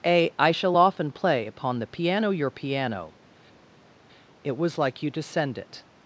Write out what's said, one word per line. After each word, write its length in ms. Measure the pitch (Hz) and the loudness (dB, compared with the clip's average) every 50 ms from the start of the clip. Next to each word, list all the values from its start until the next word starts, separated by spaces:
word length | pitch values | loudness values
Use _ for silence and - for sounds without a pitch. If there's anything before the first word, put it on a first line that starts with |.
| - | 2
A. 280 | 170 175 175 165 - - - | 4 4 4 4 2 2 2
I 120 | 139 160 | 2 2
shall 280 | 165 - - 185 175 | 2 2 0 2 6
often 360 | 175 180 196 - - 160 147 | 6 6 6 4 0 -6 -6
play 360 | - - - 180 151 123 107 | -4 -2 0 2 2 2 0
upon 320 | 107 - - - 131 123 120 | -6 -10 -4 -4 -2 -2 -2
the 80 | 117 | -6
piano 420 | - - - 170 170 185 208 220 208 | -6 -6 -4 -2 0 0 0 0 0
your 220 | 196 165 143 131 | 0 0 -2 -4
piano. 680 | - - - 139 135 135 135 120 110 95 82 78 - _ - - - - - - - - - _ - - _ - _ _ _ _ - - - _ - _ | -4 -6 -6 -4 -2 -2 -2 -2 -4 -6 -8 -12 -16 _ -20 -20 -20 -20 -20 -20 -20 -20 -20 _ -20 -20 _ -20 _ _ _ _ -20 -20 -20 _ -20 _
It 140 | - 143 127 | -8 -6 -4
was 220 | 123 170 170 - - | -2 -2 -2 0 0
like 240 | 147 131 - - | -2 -2 -2 -4
you 80 | 151 147 | -6 -6
to 120 | - 160 | -6 -6
send 360 | 147 - - 170 151 139 113 95 | -10 -4 -2 -2 -2 -2 -4 -8
it. 260 | 92 - - - - _ _ _ _ | -12 -14 -18 -20 -20 _ _ _ _